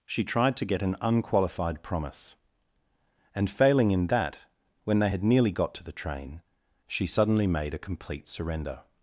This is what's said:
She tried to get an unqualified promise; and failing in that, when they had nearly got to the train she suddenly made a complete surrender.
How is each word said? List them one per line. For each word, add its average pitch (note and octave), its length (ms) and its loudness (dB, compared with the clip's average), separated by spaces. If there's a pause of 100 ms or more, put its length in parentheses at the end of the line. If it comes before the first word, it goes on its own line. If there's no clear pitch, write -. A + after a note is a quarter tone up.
She - 180 -2
tried B2 340 0
to - 80 -4
get F#2+ 160 -2
an F#2+ 200 0
unqualified F#2+ 800 0
promise; - 520 -8 (960)
and G2 160 0
failing C3+ 420 4
in F#2 160 2
that, F#2+ 380 -2 (380)
when G#2 160 2
they G#2 100 2
had G2 160 -2
nearly A#2 280 4
got F2 240 -2
to - 80 -12
the - 100 -12
train C#2+ 480 -8 (480)
she - 160 -2
suddenly G#2+ 420 4
made D2+ 280 0
a D#2 40 -8
complete D#2+ 480 -8
surrender. D#2 540 -6 (220)